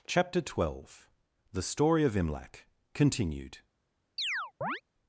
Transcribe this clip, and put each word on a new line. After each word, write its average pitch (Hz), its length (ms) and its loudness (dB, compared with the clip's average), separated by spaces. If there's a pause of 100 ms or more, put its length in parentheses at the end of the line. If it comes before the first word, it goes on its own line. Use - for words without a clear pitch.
CHAPTER 180 340 2
twelve - 680 -4 (440)
THE 95 80 -2
STORY 156 420 2
OF 110 140 2
IMLAC 73 480 -4 (280)
(continued). 78 640 0 (1500)